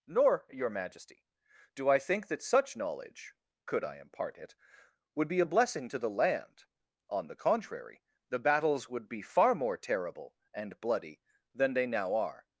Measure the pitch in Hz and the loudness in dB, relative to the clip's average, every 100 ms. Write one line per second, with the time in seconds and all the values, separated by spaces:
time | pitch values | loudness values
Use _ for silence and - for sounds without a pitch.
0 | - 190 277 175 - 131 120 101 90 - | -2 4 6 4 -2 -4 -2 -2 -6 -10
1 | - - _ _ _ _ _ - 135 139 | -20 -20 _ _ _ _ _ -2 4 4
2 | - 202 202 147 - 233 - 117 95 69 | 4 -2 0 -6 4 2 2 -6 -4 -4
3 | - - - _ _ _ - - 71 71 | -10 -16 -20 _ _ _ -4 -4 -4 -10
4 | 71 - 87 - 78 - _ - _ _ | -18 -8 -8 -8 -18 -18 _ -20 _ _
5 | _ - 151 180 170 180 240 156 120 135 | _ -4 0 2 4 4 4 -2 -6 -4
6 | 117 101 156 107 - _ _ _ _ _ | -2 2 2 0 -6 _ _ _ _ _
7 | _ 98 80 78 165 226 - 78 58 53 | _ -6 -6 -2 2 2 -2 -12 -12 -18
8 | _ _ _ 123 131 151 156 143 117 123 | _ _ _ -2 2 2 2 0 -4 -8
9 | 104 113 - - 233 196 120 90 - 104 | -8 -12 0 4 4 4 -2 -4 -2 -2
10 | 87 78 67 _ _ 107 104 90 113 107 | -2 -8 -16 _ _ -10 -10 -6 -2 -2
11 | 80 76 _ _ _ 117 135 127 127 113 | -2 -18 _ _ _ -2 0 0 0 -2
12 | 95 110 92 65 _ _ | 0 -2 -2 -6 _ _